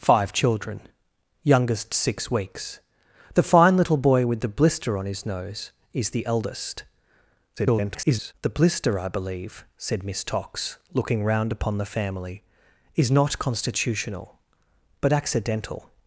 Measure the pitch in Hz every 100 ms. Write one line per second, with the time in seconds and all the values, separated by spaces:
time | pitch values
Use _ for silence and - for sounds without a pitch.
0 | - 117 101 - 127 110 - 101 - _
1 | _ _ _ _ 147 131 123 110 - -
2 | - 107 - 117 92 - - - _ _
3 | _ _ - - - 175 175 185 165 151
4 | 135 127 120 117 113 104 156 - - 98
5 | 98 98 110 92 92 101 - _ _ 120
6 | 107 120 117 117 98 - - - - _
7 | _ _ _ _ _ - 107 113 101 -
8 | - 113 - _ - 104 175 - 131 98
9 | 92 98 95 92 98 - - _ - 107
10 | 98 92 - 127 - - - - _ -
11 | - 113 104 110 110 113 113 101 101 113
12 | 98 95 90 95 _ _ _ _ _ -
13 | 120 139 143 - 135 117 - 107 - 107
14 | - 92 - _ _ _ _ _ _ _
15 | 139 147 - 120 104 110 104 - - _